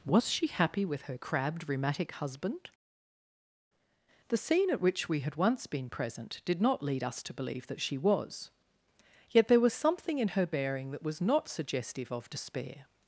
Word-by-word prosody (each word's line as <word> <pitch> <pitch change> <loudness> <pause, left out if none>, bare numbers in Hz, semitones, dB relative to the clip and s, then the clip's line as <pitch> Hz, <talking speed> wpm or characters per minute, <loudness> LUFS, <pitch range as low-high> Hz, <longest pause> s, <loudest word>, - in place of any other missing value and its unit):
Was 225 +5 +5
she 325 - +2
happy 200 - +1
with 145 -6 -4
her 130 -3 -8
crabbed, 150 +6 -3
rheumatic 140 +4 -1
husband? 170 - -6 1.6
The 230 - +3
scene 330 - +3
at - - +1
which 185 -1 +2
we 155 -3 +1
had 150 +2 -5
once 225 +8 +2
been 130 -4 -5
present 115 -1 -6
did 175 +1 0
not 260 - +3
lead 135 -3 -2
us 125 0 -4
to - - -8
believe 130 -1 -6
that - - -8
she 140 - -1
was; 200 +9 0 0.8
yet 230 -2 +7
there 240 -1 +9
was 240 -1 +5
something 315 -1 +1
in 225 -4 +2
her 190 0 +2
bearing 135 -4 -3
that 145 - -9
was 155 +1 -4
not 275 +12 +3
suggestive 130 -4 -5
of 120 -1 -6
despair. - - -8
160 Hz, 180 wpm, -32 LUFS, 135-225 Hz, 1.6 s, there